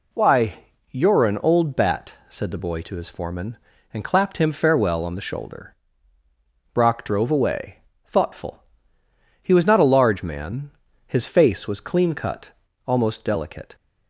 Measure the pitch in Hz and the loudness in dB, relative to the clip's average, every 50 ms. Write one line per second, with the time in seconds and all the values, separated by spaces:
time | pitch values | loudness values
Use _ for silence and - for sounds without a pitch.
0 | _ _ _ - 220 175 143 127 117 104 - - _ _ _ _ _ _ - 127 | _ _ _ 2 4 4 4 4 2 0 -4 -14 _ _ _ _ _ _ -4 0
1 | 147 196 214 156 120 104 101 104 - 156 170 175 170 151 127 - 104 90 82 - | 2 2 4 4 2 2 0 0 2 2 2 2 0 0 0 0 0 0 0 -2
2 | - - - _ _ _ - - 107 87 92 85 - 87 85 80 80 - 98 87 | -6 -18 -20 _ _ _ -10 -8 -6 -6 -6 -6 -6 -6 -6 -6 -8 -8 -10 -10
3 | 85 - - - 87 85 90 90 90 113 117 _ _ _ _ _ _ _ - 113 | -10 -12 -10 -8 -8 -6 -6 -6 -8 -8 -10 _ _ _ _ _ _ _ -10 -10
4 | - - - 190 196 196 - - 160 156 147 - - 160 165 135 104 87 85 82 | -4 2 2 2 2 0 -2 -2 -2 -2 0 0 0 2 2 2 2 0 0 -2
5 | 85 85 87 95 - - - - 55 - - - - - _ _ _ _ _ _ | -4 -6 -6 -8 -8 -8 -8 -8 -10 -10 -14 -16 -18 -20 _ _ _ _ _ _
6 | _ _ _ _ _ _ _ _ _ _ _ _ _ _ _ 120 117 117 113 - | _ _ _ _ _ _ _ _ _ _ _ _ _ _ _ 2 2 2 2 0
7 | - - 104 101 113 131 156 143 120 92 62 - - - - _ _ _ _ _ | -6 -4 -2 -2 0 0 0 0 0 0 -2 -4 -8 -12 -18 _ _ _ _ _
8 | _ _ - 196 - - - - - - - _ _ _ _ _ _ _ _ _ | _ _ 0 0 0 0 -6 -14 -14 -14 -14 _ _ _ _ _ _ _ _ _
9 | _ _ _ _ _ _ _ _ _ - 185 175 165 196 214 220 160 135 131 135 | _ _ _ _ _ _ _ _ _ 2 2 4 4 4 4 4 6 6 6 4
10 | 127 113 101 90 - 82 76 73 73 82 107 135 147 143 _ _ _ _ _ _ | 4 4 2 0 -4 -8 -8 -6 -8 -8 -8 -8 -10 -12 _ _ _ _ _ _
11 | _ _ - 123 - - - 185 165 120 92 - - - 104 - - - - 175 | _ _ -4 -4 -4 2 4 4 4 4 2 -2 -6 -8 -8 -8 -6 -4 -2 0
12 | 180 170 156 - - 98 60 - - - _ _ _ _ _ _ _ - 123 127 | 0 0 -2 -4 -6 -6 -6 -8 -14 -20 _ _ _ _ _ _ _ -2 0 0
13 | 117 110 110 - _ - 104 87 76 76 - - - _ - _ _ _ _ _ | 0 0 -2 -4 _ -4 -2 -2 -4 -8 -12 -18 -18 _ -20 _ _ _ _ _
14 | _ | _